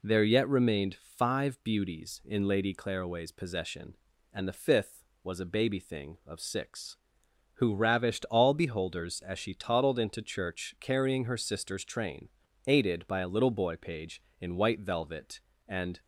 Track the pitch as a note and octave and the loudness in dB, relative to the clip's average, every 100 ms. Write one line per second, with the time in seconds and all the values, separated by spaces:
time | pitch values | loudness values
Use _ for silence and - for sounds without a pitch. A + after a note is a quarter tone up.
0 | G#2 A2 G#2+ B2 C#3 C3+ B2 G2+ G2 - | 4 4 6 4 4 4 4 4 0 -4
1 | - - A#2+ C3+ C#3 B2 - G#2+ F#2+ D#2+ | -18 0 0 2 -2 -4 -2 0 0 -6
2 | D#2 - - G#2 G2 G2 G2 F2+ G2+ F#2+ | -12 -14 -4 0 2 2 0 -4 -6 -4
3 | F2+ F2 E2 - F2+ F2 - - - - | -4 -6 -8 -10 -6 -6 -6 -10 -14 -18
4 | _ _ _ G2 F#2+ - - B2 - - | _ _ _ -6 -6 -4 2 2 2 -14
5 | _ _ F#2 F2+ F2+ G#2+ A2+ G2 - D#2 | _ _ -10 -8 -4 0 0 -2 -8 -12
6 | C#2+ - - D#2 - G#2 - - - - | -12 -16 -16 -12 -6 -6 -8 -12 -16 -18
7 | _ _ _ _ _ _ A#2+ G2+ A2+ A#2 | _ _ _ _ _ _ 0 2 2 4
8 | A#2 - - A#2 C3 D3 D#3+ A2 F#2 F2 | 2 -2 2 6 6 6 0 0 -2 -4
9 | E2+ - F#2 F#2+ - - - A#2+ C3+ B2 | -6 -8 -8 -8 -8 -10 0 4 4 2
10 | G#2+ - G#2 - F2 - - - - C3 | -2 -4 -8 -6 -6 -6 -12 -10 -2 0
11 | C3+ C3 A#2+ A#2+ - G#2 - F#2+ - - | 2 0 -2 -4 -4 -6 -4 -8 -6 -4
12 | G2 - - _ _ _ - C#3+ G#2 E2+ | -4 -6 -16 _ _ _ 4 4 4 -2
13 | - F#2+ F2+ G2+ B2+ G#2+ F2+ E2 - D#2+ | -2 -2 0 2 2 2 -2 -2 -8 -10
14 | E2 - _ _ F2+ F2 A2 G2+ F#2 E2+ | -10 -16 _ _ -6 0 2 2 -2 -4
15 | D#2+ D#2+ - - _ _ - F#2 F2+ F2+ | -4 -10 -10 -18 _ _ -8 -4 -4 -6